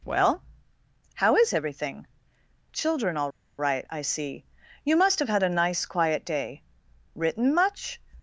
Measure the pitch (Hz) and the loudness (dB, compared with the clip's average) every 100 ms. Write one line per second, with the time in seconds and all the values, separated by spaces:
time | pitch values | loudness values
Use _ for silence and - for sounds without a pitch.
0 | - 127 165 349 - - _ _ _ _ | -2 2 2 2 -8 -20 _ _ _ _
1 | _ - 196 349 466 170 147 143 143 139 | _ -2 2 4 2 0 -4 -6 -8 -8
2 | 147 _ _ _ _ _ _ - 320 311 | -18 _ _ _ _ _ _ -4 -2 0
3 | 208 156 143 - _ - 143 135 - 156 | 0 0 -4 -6 _ -4 -2 -2 -4 -8
4 | 143 - 143 139 _ - - - 277 320 | -6 -4 -6 -8 _ -20 -20 -6 0 4
5 | 381 - 247 208 185 175 175 180 - 180 | 4 2 0 2 2 2 0 -2 -4 0
6 | 165 156 - 151 117 143 _ _ _ - | 0 0 -2 -4 -4 -10 _ _ _ -20
7 | _ - 165 - 254 320 381 - - - | _ -4 -2 0 2 4 2 -2 -12 -14
8 | - - | -18 -20